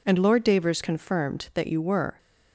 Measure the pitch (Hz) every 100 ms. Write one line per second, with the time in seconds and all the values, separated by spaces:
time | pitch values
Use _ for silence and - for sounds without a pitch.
0 | - 180 196 240 220 196 170 160 - 160
1 | - 185 139 - - - 160 160 165 196
2 | 147 - _ _ _